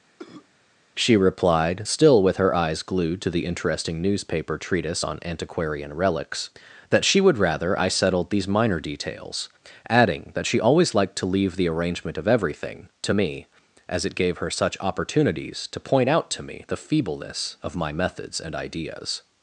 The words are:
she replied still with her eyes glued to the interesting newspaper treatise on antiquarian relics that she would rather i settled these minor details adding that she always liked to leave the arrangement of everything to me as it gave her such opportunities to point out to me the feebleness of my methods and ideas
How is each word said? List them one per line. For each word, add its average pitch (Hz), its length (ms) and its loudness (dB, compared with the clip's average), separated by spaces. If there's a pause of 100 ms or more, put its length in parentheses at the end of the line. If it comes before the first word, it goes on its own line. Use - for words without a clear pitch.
(960)
she 110 200 4
replied 90 720 2
still 139 360 6
with 92 140 4
her 95 180 2
eyes 80 300 -2
glued 90 380 -2
to - 80 -2
the 82 160 -2
interesting 85 540 -4
newspaper 87 560 -2
treatise 82 480 -2
on - 220 -6
antiquarian 78 680 -6
relics 82 560 -2 (400)
that - 160 4
she 196 160 4
would 180 160 6
rather 85 400 2
i 92 100 2
settled 92 420 2
these 98 160 0
minor 101 320 2
details - 680 -8 (400)
adding 85 460 4
that 87 120 -2
she - 140 2
always 147 340 4
liked 98 220 2
to - 100 -4
leave 95 300 2
the 90 120 2
arrangement 82 500 -2
of 80 100 -2
everything - 600 -2 (140)
to 104 120 -2
me 82 340 -2 (420)
as 90 160 -4
it 92 120 -4
gave 90 240 0
her 85 100 -4
such - 320 -2
opportunities 90 880 -2
to - 120 -10
point 131 300 2
out 160 220 0
to - 120 -8
me 69 240 -14
the 90 100 -4
feebleness - 840 -4
of - 140 -8
my 80 160 -2
methods - 500 -4
and - 140 -10
ideas 71 680 -8 (220)